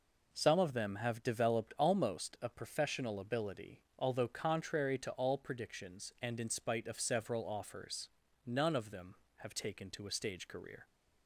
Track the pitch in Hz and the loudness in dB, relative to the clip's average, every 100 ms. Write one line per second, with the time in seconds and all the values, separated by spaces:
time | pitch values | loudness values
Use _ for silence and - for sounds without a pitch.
0 | _ _ _ - 151 170 170 123 104 98 | _ _ _ 4 6 8 4 2 -2 0
1 | 120 117 - 113 117 117 107 - 151 196 | -2 0 -2 4 4 4 0 2 4 6
2 | 120 82 - - 120 - 117 - 147 - | 2 0 -8 -6 -8 -6 -6 -2 0 0
3 | 120 101 98 120 104 90 92 - _ - | -2 -4 -2 -2 -2 -6 -12 -16 _ 0
4 | 131 127 120 - 160 160 - 160 139 131 | 0 2 0 2 2 2 2 0 2 0
5 | - - 131 139 - 123 107 - 95 92 | -2 0 2 2 -2 -6 -6 -8 -10 -10
6 | - - 120 117 113 - - 113 - 117 | -12 -6 -4 -2 -2 0 0 0 -2 -2
7 | - 120 107 117 90 104 95 98 - - | 2 2 2 -2 -2 -4 -4 -10 -8 -8
8 | - _ _ _ - 120 160 147 104 101 | -8 _ _ _ -2 2 4 2 -2 -10
9 | 90 - _ - 107 - 107 95 98 - | -10 -16 _ -12 -8 -4 -4 -6 -10 -8
10 | 101 - 110 90 - 92 90 - - _ | -6 -2 -2 -4 -8 -10 -10 -14 -18 _
11 | _ _ | _ _